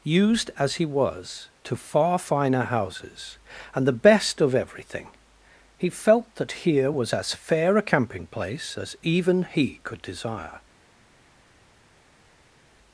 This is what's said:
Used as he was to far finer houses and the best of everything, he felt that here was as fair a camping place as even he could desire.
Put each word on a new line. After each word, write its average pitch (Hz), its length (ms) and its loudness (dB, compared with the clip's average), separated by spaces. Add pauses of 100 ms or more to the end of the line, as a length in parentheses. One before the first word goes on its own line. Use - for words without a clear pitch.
Used 202 540 2
as 139 180 0
he 170 100 0
was 117 640 -2 (120)
to - 120 -4
far 170 420 0
finer 139 460 2
houses - 760 -4 (380)
and 135 120 2
the 139 60 2
best - 480 4
of 131 140 4
everything, - 560 -4 (640)
he 180 140 -2
felt - 440 2
that - 280 -8
here 143 280 4
was 131 220 -2
as 101 220 -4
fair 170 420 0
a 208 60 4
camping 107 440 0
place 107 520 -8
as 98 240 -10
even 180 420 2
he 143 360 -2
could - 240 -12
desire. 95 580 -10 (2250)